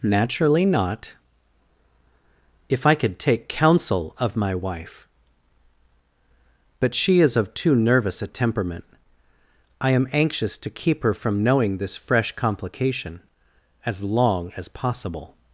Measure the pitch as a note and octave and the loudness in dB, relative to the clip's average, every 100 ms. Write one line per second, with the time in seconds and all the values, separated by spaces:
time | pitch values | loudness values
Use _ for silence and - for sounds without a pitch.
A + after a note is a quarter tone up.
0 | A2 G2+ A2+ - D3 D#3 G3 D3+ F#2 G#2+ | 0 0 0 0 2 4 2 2 0 -6
1 | - - _ _ _ _ _ _ _ _ | -12 -20 _ _ _ _ _ _ _ _
2 | _ _ _ _ _ _ _ B2+ D3+ D#3 | _ _ _ _ _ _ _ 0 2 2
3 | A2 F2+ - A#2 - - D#3 E3+ - F#2+ | 0 -2 0 0 -2 0 4 4 2 -2
4 | D#2 - A#2+ G#2+ G2+ F#2 F#2 E2+ E2 - | -4 -6 -4 -2 -2 -2 -6 -8 -12 -18
5 | _ _ _ _ _ _ _ _ _ _ | _ _ _ _ _ _ _ _ _ _
6 | _ _ _ _ _ _ _ _ B2+ - | _ _ _ _ _ _ _ _ -2 0
7 | - F3+ D#3 A#2+ G2+ - E3+ B2+ A2+ B2+ | 2 4 4 2 -2 -2 2 4 4 4
8 | G#2 - G2+ - A#2+ G#2+ F2+ F2 _ _ | 2 -4 -8 -2 -2 0 -4 -8 _ _
9 | _ _ _ _ _ _ _ _ C3 C3 | _ _ _ _ _ _ _ _ 0 0
10 | C3 D3 D#3 - G#2+ - A2 - E3 D3+ | 0 0 0 0 -4 -4 -8 -4 -2 0
11 | A#2 - A#2 G2+ A2+ C3+ G#2+ F#2+ G2 - | 0 0 -2 0 2 2 2 -2 -6 -8
12 | - A#2+ A2 - A#2 G2+ - - C3 B2 | 0 0 0 -2 -4 -2 -8 -4 -4 -4
13 | - F2 _ _ _ _ _ _ - F#2+ | -8 -14 _ _ _ _ _ _ -8 -6
14 | G2 A2+ B2 F#2 F2 - - - B2+ B2 | -2 2 2 0 -4 -10 -12 -6 -6 -4
15 | F#2 D#2+ D#2 _ _ | -8 -8 -12 _ _